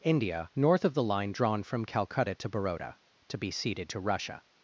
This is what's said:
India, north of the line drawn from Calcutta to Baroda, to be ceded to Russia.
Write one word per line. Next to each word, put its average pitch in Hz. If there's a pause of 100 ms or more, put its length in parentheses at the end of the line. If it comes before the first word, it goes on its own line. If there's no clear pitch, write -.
India, 101
north 156
of 143
the 143
line 101
drawn 107
from 113
Calcutta 107
to -
Baroda, 95 (320)
to -
be 98
ceded 95
to 104
Russia. 95 (200)